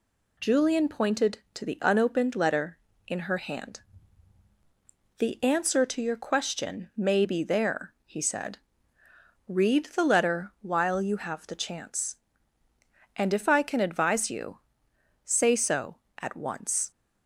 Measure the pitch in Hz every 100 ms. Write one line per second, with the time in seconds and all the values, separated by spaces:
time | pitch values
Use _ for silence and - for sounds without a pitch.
0 | _ _ _ _ - 262 311 320 302 -
1 | 208 214 214 - _ - - - - 208
2 | 233 247 247 208 160 151 156 - _ _
3 | - 175 175 185 - 143 - - _ -
4 | _ _ _ _ _ _ _ _ _ _
5 | _ _ 226 - 247 311 339 269 254 -
6 | 233 233 - 269 269 - - 185 180 -
7 | 190 196 196 175 160 196 214 - - _
8 | _ 156 - - - - _ _ _ _
9 | - - _ _ - 185 202 277 311 -
10 | 320 190 170 170 190 _ 180 170 180 185
11 | 196 208 175 160 - 165 - 170 - -
12 | - - _ _ _ _ _ _ _ _
13 | _ - 196 208 208 294 294 262 185 170
14 | 160 220 - 113 - - _ _ _ _
15 | _ _ - - 233 240 - 147 - -
16 | _ - - - 143 - - - - _
17 | _ _